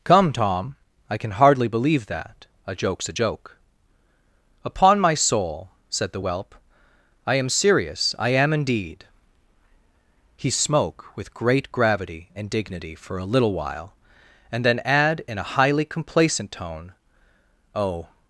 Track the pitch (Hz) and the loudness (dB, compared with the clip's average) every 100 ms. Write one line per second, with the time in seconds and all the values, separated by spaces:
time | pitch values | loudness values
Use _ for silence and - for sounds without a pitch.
0 | - 180 180 123 104 92 117 139 _ _ | 8 6 6 0 -2 -2 -4 -12 _ _
1 | _ 110 110 95 139 131 117 113 139 147 | _ -6 -6 6 6 6 2 0 0 0
2 | 104 85 - - - _ - 95 104 90 | -2 -10 -10 -20 -20 _ -12 -4 -4 -4
3 | - 85 110 76 - - _ _ _ _ | -8 -2 -2 -4 -16 -20 _ _ _ _
4 | _ _ _ _ _ _ 127 - 190 202 | _ _ _ _ _ _ -14 4 6 6
5 | 180 156 - 113 87 78 92 _ _ - | 4 2 0 0 -2 -8 -14 _ _ -6
6 | 101 98 92 90 - - _ _ _ _ | -4 -4 -4 -4 -8 -20 _ _ _ _
7 | _ _ - 135 131 - 202 170 80 - | _ _ -2 -2 0 0 2 2 0 -6
8 | - - 120 131 147 156 135 117 85 - | -6 -2 0 2 2 0 0 -2 -4 -14
9 | - _ _ _ _ _ _ _ _ _ | -20 _ _ _ _ _ _ _ _ _
10 | _ _ _ _ 135 - - 147 90 - | _ _ _ _ -4 -2 0 0 0 -6
11 | - - 98 - 117 135 - - 113 101 | -16 -14 -14 -4 0 0 -2 0 2 2
12 | 90 82 82 - 104 110 104 90 82 80 | -4 -12 -14 -12 -4 -4 -4 -10 -10 -14
13 | - 95 92 131 113 87 73 73 85 _ | -10 -8 -2 2 2 0 -4 -8 -12 _
14 | _ _ _ _ _ 117 120 120 - 143 | _ _ _ _ _ 0 0 0 0 0
15 | 151 160 - 101 92 - 135 147 151 170 | 0 -2 -8 -8 -4 2 2 2 -2 -6
16 | 151 165 165 - 101 - 87 80 87 _ | 0 2 2 0 -8 -10 -12 -12 -14 _
17 | _ _ _ _ _ _ _ 107 101 85 | _ _ _ _ _ _ _ -4 -2 -4
18 | 85 _ | -10 _